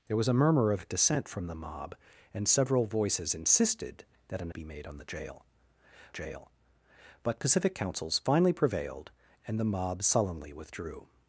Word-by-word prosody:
There 110 -2 -3
was 115 - 0
a 130 - +2
murmur 135 -4 +3
of 100 -4 -6
dissent - - +2
from 90 - -9
the 85 - -10
mob, 80 -1 -12 0.4
and 105 -1 -6
several 130 -1 +3
voices 100 -6 -1
insisted 220 - +2 0.2
that 95 - -9
an 85 -1 -9
be 80 -1 -14
made 75 -1 -15
on 75 - -14
the 75 - -18
jail - - -12 0.7
jail. - - -13 0.7
But 115 -1 -4
pacific 185 +7 +3
counsels 80 -4 -2
finally 170 - +2
prevailed, 150 - -4 0.4
and 110 0 -5
the 110 - -2
mob 90 -2 -4
sullenly 90 - +1
withdrew. - - -13
105 Hz, 165 wpm, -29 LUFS, 85-130 Hz, 0.7 s, murmur